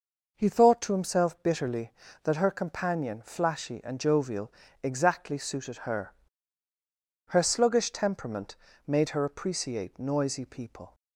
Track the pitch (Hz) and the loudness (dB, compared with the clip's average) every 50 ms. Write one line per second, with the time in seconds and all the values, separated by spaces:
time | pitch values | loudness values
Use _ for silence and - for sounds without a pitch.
0 | _ _ _ _ _ _ _ _ 214 196 - - 233 233 233 - - - 202 190 | _ _ _ _ _ _ _ _ 0 0 6 8 8 8 8 6 0 -2 -2 -2
1 | 180 - - 180 175 170 - _ _ 170 160 - 151 123 120 117 113 - _ _ | -2 0 2 2 2 2 -2 _ _ 0 0 0 -2 -2 -2 -4 -6 -8 _ _
2 | - - - - _ 156 156 151 190 196 190 - 185 165 - - 180 180 175 165 | -20 -20 -20 -4 _ -2 0 2 0 0 0 -2 -8 -6 -6 -4 -4 -2 -2 -2
3 | 143 117 104 113 - - - - 175 165 156 - - - - - - 120 131 123 | -2 -4 -6 -8 -12 -14 -4 0 0 0 0 -2 -10 -10 -10 -10 -8 -8 -8 -2
4 | - 151 151 151 139 127 113 98 104 - _ - - - _ _ - 135 127 131 | 2 4 4 4 2 0 -6 -6 -6 -8 _ -20 -20 -20 _ _ -6 -6 -2 2
5 | 160 180 170 - _ - 147 139 - - - 139 131 - 120 - - 127 113 104 | 2 2 2 2 _ -8 -8 -8 -6 -6 -8 -6 -8 -8 -14 -10 -6 -4 -4 -4
6 | 95 - _ _ _ _ _ _ _ _ _ _ _ _ _ _ _ _ _ _ | -4 -8 _ _ _ _ _ _ _ _ _ _ _ _ _ _ _ _ _ _
7 | _ _ _ _ _ _ - 180 170 - - - 233 240 233 233 - - - - | _ _ _ _ _ _ 2 2 2 2 2 2 2 4 4 2 0 0 -4 -2
8 | - 202 190 - - 120 107 101 101 - - _ - - - _ _ - 143 147 | -2 -2 -2 -4 -8 -6 -6 -6 -6 -8 -14 _ -20 -20 -20 _ _ 0 2 2
9 | 156 - - 151 143 143 _ - - 190 175 - - 135 120 110 92 - _ - | 2 2 0 -2 -2 -2 _ -4 -6 -4 -4 -4 -6 -6 -4 -6 -6 -8 _ -8
10 | 120 135 143 147 139 139 - - 127 _ - - 120 113 _ - 92 - _ _ | -6 -2 0 0 0 -2 -4 -6 -10 _ -12 -12 -12 -12 _ -18 -18 -18 _ _
11 | _ _ _ | _ _ _